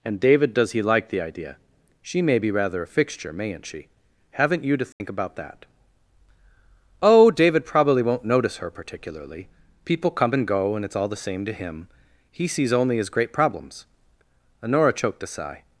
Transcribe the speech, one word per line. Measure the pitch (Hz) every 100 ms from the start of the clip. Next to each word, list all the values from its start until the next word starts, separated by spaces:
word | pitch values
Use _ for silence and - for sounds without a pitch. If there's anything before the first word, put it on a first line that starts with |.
"And | 117 101
David | 127 143 143
does | 113 113
he | 117
like | 104 110 -
the | 95
idea? | 82 87 73 67 _ _ _ _
She | - 180
may | 165 120
be | 107
rather | 101 98 90
a | 82
fixture, | - 147 - 80
mayn't | 82 107 82
she? | - 78 - _ _ _ _
Haven't | - 147 170
you | 139 139
to |
think | 123 _ 98
about | 98 92
that?" | - 78 - - _ _ _ _ _ _ _ _ _ _ _ _ _
"Oh, | 202 226 226
David | 156 170 160 -
probably | 156 143 131
won't | 117 123
notice | 107 127 110 -
her | 87
particularly. | - - 85 - 78 71 78 95 _ _ _
People | - 165 175
come | - 120
and | 135 104
go | 98 98
and | 107
it's | 101
all | 101 101
the |
same | 107 - 92
to | 101
him. | 107 90 80 87 _ _ _ _
He | - 170
sees | - 131
only | 123 127 117
his | 98
great | - 117
problems." | - 151 85 71 - - _ _ _ _ _ _ _
Honora | 113 143 151
choked | - 117 -
a | 92
sigh. | - 73 67 _ _